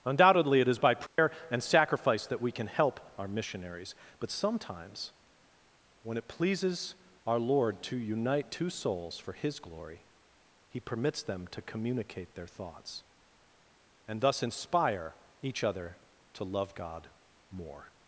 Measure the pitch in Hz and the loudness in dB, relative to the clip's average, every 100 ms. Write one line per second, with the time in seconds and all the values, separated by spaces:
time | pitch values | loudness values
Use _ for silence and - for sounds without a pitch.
0 | 127 139 185 180 147 135 123 117 139 120 | 0 8 8 8 6 6 6 6 4 4
1 | - - 160 - - 120 - 165 151 139 | 0 4 2 2 -4 -4 4 6 6 2
2 | - 110 - 120 120 - 107 - 143 - | 2 2 0 -2 -2 -2 -4 2 2 2
3 | - - 98 107 - 98 90 87 95 - | -16 -8 -4 -4 -4 -8 -10 -12 -12 -16
4 | - - 120 - 202 233 - 87 85 - | -20 -8 -8 -2 -2 -2 -6 -12 -12 -14
5 | - _ _ _ _ _ _ _ _ _ | -14 _ _ _ _ _ _ _ _ _
6 | 113 113 - - 175 190 185 175 - - | -6 -6 -6 -2 0 2 -2 -2 -10 -14
7 | - - - 120 117 139 113 98 - 127 | -20 -8 0 2 4 4 4 0 -6 -4
8 | 110 110 120 143 - - 175 - 131 90 | -2 -2 0 0 -2 -4 -4 -2 -2 -2
9 | 85 - - 92 147 143 92 80 80 82 | -6 -10 -12 -6 -6 -6 -14 -14 -14 -16
10 | - _ _ _ _ _ _ 123 - 113 | -20 _ _ _ _ _ _ -12 -6 -2
11 | 143 - - 92 90 - - 110 113 127 | -2 -2 -8 -8 -8 -12 -10 -6 -2 -2
12 | 104 - 87 - 87 - 90 - - - | -4 -10 -10 -12 -14 -12 -12 -12 -14 -16
13 | _ _ _ _ _ _ _ _ _ _ | _ _ _ _ _ _ _ _ _ _
14 | - 107 131 135 117 - - 175 147 98 | -10 2 2 2 -4 -4 0 2 2 0
15 | 80 - - _ 139 - 110 92 87 90 | -6 -12 -20 _ -6 0 -2 -2 -8 -12
16 | - _ _ - 95 98 98 - 87 82 | -20 _ _ -8 -4 -2 -4 -6 -10 -10
17 | - - _ _ _ 92 80 71 - _ | -16 -20 _ _ _ -12 -12 -14 -18 _